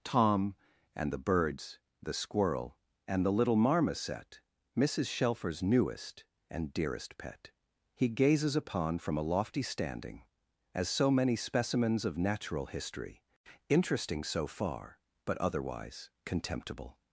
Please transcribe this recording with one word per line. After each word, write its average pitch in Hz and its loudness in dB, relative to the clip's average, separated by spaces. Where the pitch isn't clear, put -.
Tom, 104 4
and 71 -2
the 69 -2
birds, 78 0
the 78 -6
squirrel, 73 -2
and 92 2
the 98 4
little 117 4
marmoset 110 0
(Missus 135 2
Shelfer's 110 -2
newest 92 2
and 73 -4
dearest 69 -4
pet), - -14
he 127 2
gazes 143 2
upon 85 0
from 78 -2
a 76 0
lofty 90 0
standing 60 -6
as 92 -2
so 139 2
many 127 4
specimens 113 0
of 80 -2
natural 87 -2
history, - -8
interesting 135 2
so 76 -2
far, 65 -6
but 98 0
otherwise 65 -4
contemptible. 62 -6